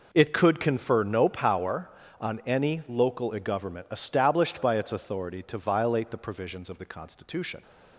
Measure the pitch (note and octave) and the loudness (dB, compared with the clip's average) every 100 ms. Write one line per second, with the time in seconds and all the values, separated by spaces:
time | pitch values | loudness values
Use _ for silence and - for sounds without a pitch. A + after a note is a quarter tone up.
0 | - E3+ D3+ - F3 D#3+ D#3+ C3 - A#2 | 4 4 6 6 4 6 0 0 2 2
1 | G2+ A2+ C3+ - B2 F#2+ F#2 C3 F#3 - | 4 4 2 2 0 2 0 -2 -6 -18
2 | - - A2 A2 A#2+ C3 D3 D#3+ D3 A#2+ | -20 -8 -6 -6 -2 0 0 -2 -4 0
3 | B2+ B2 A#2+ G#2 F#2+ G2+ F#2+ F2 F#2 G#2+ | 0 0 -6 -4 -4 -4 -4 -10 -10 -10
4 | - C#3 C3+ D#3+ E3 - B2 A2 G2+ G#2 | -2 2 4 4 0 0 0 0 -2 -8
5 | - G2 F2+ F#2 F2+ A2 G#2 G2+ A#2 A#2 | -6 -6 -6 -8 -10 -6 -2 0 2 0
6 | A2+ G2+ - G2 F2+ F2+ F2+ F2+ - - | -4 -8 -10 -10 -10 -10 -12 -12 -14 -14
7 | D#2 - - E3 F3 - - - - | -16 -18 -10 -8 -8 -12 -18 -20 -20